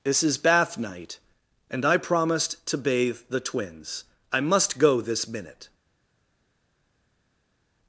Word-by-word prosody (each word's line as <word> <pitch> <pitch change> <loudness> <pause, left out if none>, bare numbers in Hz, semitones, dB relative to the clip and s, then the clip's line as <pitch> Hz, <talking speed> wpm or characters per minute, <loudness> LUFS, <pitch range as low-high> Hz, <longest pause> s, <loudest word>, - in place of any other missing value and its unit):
"This 140 +2 +3
is 145 -4 +1
bath 170 +2 +3
night 90 -7 -10 0.5
and 130 +1 -4
I 170 +4 +5
promised 165 -2 -1
to 155 - -2
bathe 125 -4 -1
the 130 +1 -2
twins. 80 -10 -7 0.3
I 130 - +3
must 160 -1 +2
go 145 -4 +5
this 115 -1 -3
minute." 110 -8 -13
130 Hz, 120 wpm, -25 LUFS, 115-160 Hz, 0.5 s, I